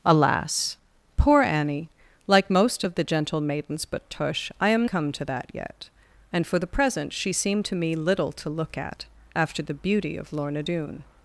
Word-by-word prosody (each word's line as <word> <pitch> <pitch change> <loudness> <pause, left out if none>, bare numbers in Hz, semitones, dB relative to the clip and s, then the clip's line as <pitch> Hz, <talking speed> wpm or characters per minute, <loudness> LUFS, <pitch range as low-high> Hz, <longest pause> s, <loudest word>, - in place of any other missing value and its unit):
Alas! 155 -5 +4 0.4
poor 290 -1 +7
Annie, 150 - -1 0.3
like 195 0 +6
most 195 +6 +4
of 185 -3 -2
the 170 - +1
gentle 155 -1 -1
maidens 150 +1 -3
but - - -8
tush, - - -3
I 195 - +4
am 225 +2 +4
come 165 -9 -2
to 145 - -6
that 130 -1 -6
yet; - - -11 0.4
and 170 -2 0
for 180 - +2
the 185 - -3
present 270 +6 0
she 190 - -2
seemed 200 +3 +1
to 195 - -3
me 165 -2 -1
little 175 +4 0
to 155 - -8
look 160 0 -5
at, - - -8 0.3
after 160 0 0
the 155 -1 -7
beauty 185 0 -1
of - - -11
Lorna 150 0 -4
Doone. 155 -2 -5
165 Hz, 185 wpm, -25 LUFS, 150-195 Hz, 0.4 s, poor